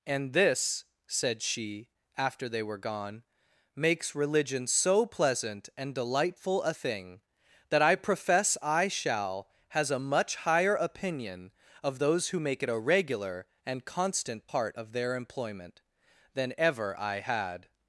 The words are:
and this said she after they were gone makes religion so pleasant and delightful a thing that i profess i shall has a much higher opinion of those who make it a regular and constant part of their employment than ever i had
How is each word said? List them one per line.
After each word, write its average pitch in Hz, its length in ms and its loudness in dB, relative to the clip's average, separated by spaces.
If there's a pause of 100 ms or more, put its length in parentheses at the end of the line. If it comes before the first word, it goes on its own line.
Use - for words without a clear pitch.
and 139 280 -2
this - 520 4 (200)
said 117 380 -2
she 107 480 -6 (260)
after 135 320 -2
they 113 140 -2
were 104 160 -6
gone 107 440 -6 (520)
makes 160 400 0
religion 143 500 2
so 196 400 4
pleasant 120 720 0
and 139 160 -6
delightful 143 720 0
a 160 100 0
thing 98 480 -6 (480)
that 151 140 4
i 165 140 6
profess 190 680 2
i 160 260 2
shall 101 600 -4 (200)
has 151 220 0
a 131 80 2
much 139 360 0
higher 180 400 2
opinion 120 760 -4 (320)
of 135 160 -2
those 160 300 2
who 180 100 0
make 139 240 -2
it 123 60 -2
a 113 100 -2
regular 110 680 0 (200)
and 131 180 -6
constant 180 640 -4
part 117 300 -2
of 110 180 -10
their 123 240 -2
employment 107 680 -8 (520)
than 127 240 -4
ever 113 420 0
i 101 220 -4
had 95 480 -4 (200)